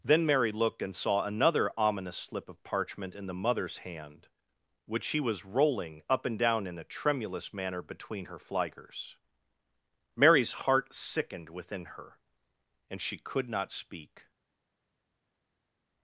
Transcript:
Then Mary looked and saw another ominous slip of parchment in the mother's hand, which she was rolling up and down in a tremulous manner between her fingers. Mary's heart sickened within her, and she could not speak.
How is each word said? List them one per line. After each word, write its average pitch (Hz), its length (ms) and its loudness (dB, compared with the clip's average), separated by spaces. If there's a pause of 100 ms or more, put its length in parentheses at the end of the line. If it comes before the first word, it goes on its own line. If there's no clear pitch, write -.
Then 160 220 6
Mary 131 260 4
looked 110 300 2
and 98 140 -4
saw 101 280 2
another 110 540 2
ominous 101 400 2
slip - 320 -6
of - 160 -16
parchment 95 520 -4
in 101 100 -8
the 92 80 -6
mother's 98 440 -2
hand, 78 500 -12 (580)
which 113 180 -2
she - 160 -2
was 113 240 0
rolling 101 640 0
up 131 180 0
and 113 140 -2
down 113 260 2
in 87 120 -6
a - 60 -8
tremulous 107 680 -2
manner 92 300 -4
between 92 440 -10
her 85 140 -12
fingers. - 760 -4 (1000)
Mary's 139 380 6
heart - 400 0
sickened 87 560 -4
within 87 360 -8
her, - 320 -16 (720)
and 98 120 -8
she - 160 -6
could 127 320 -4
not 98 220 -2
speak. - 540 -14 (1800)